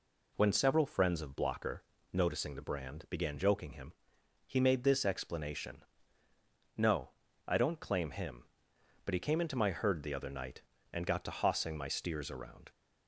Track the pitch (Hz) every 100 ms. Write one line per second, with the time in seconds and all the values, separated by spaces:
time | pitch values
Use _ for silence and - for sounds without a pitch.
0 | _ _ _ - 104 98 135 156 147 -
1 | 92 82 73 67 71 65 - 64 _ _
2 | _ 92 87 73 73 69 - 71 65 73
3 | - 85 82 73 95 101 80 - 65 -
4 | _ _ _ _ _ 131 131 131 131 135
5 | 101 92 - 82 73 76 - 62 _ _
6 | _ _ _ _ _ _ _ - 110 85
7 | 64 _ _ _ - 95 131 165 - 95
8 | 80 98 87 60 - _ _ _ _ _
9 | - 90 - 160 170 131 104 85 107 85
10 | 73 69 67 69 65 - _ _ _ 87
11 | 90 87 - - 101 - 82 78 71 -
12 | 87 78 69 67 60 - 65 _ _ _